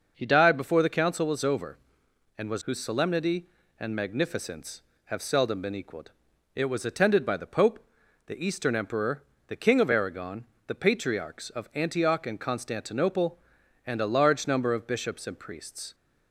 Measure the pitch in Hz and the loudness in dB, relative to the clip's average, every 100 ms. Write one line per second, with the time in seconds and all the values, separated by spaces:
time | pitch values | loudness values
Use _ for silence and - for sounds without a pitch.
0 | _ _ 123 143 170 143 135 165 160 - | _ _ 4 6 8 6 2 4 4 2
1 | 165 170 156 147 135 135 82 73 _ _ | 0 0 -2 0 0 0 -4 -14 _ _
2 | _ _ _ - 107 107 - 127 - 113 | _ _ _ -10 -4 -4 -4 -6 -2 0
3 | 175 170 165 175 170 _ _ _ 113 107 | 0 0 0 -4 -6 _ _ _ -6 -4
4 | 101 113 - 107 - 80 - - _ _ | -4 -2 -2 -2 -8 -12 -14 -18 _ _
5 | _ 104 - 143 123 101 98 98 90 80 | _ -8 0 0 2 -2 -4 -8 -10 -14
6 | 73 _ _ _ _ - 135 123 117 - | -16 _ _ _ _ -4 -2 -2 -4 2
7 | 202 202 123 95 82 - 214 220 _ _ | 4 4 2 -4 -2 4 4 2 _ _
8 | _ _ - 107 185 - 139 117 104 113 | _ _ -14 -4 -4 -2 0 0 -2 -2
9 | 107 143 _ _ _ 110 - 262 170 117 | -2 -4 _ _ _ 0 4 4 4 2
10 | 95 87 90 101 120 _ - - 190 233 | 2 -4 -8 -10 -14 _ -10 0 0 0
11 | 139 104 78 - - 120 104 147 160 175 | -2 -2 -4 -12 -10 -10 -8 -6 -4 0
12 | 160 160 123 107 - 120 - 110 - 113 | 0 0 -4 -6 -4 -4 -4 -8 -6 0
13 | 180 185 170 - _ _ _ _ - 117 | 0 2 -2 -4 _ _ _ _ -8 -2
14 | 107 123 147 147 - 135 123 117 117 120 | 2 4 4 4 0 0 0 -2 -2 -4
15 | - - - 90 - 82 - - - - | -4 -8 -10 -12 -14 -14 -14 -14 -16 -16
16 | _ _ _ | _ _ _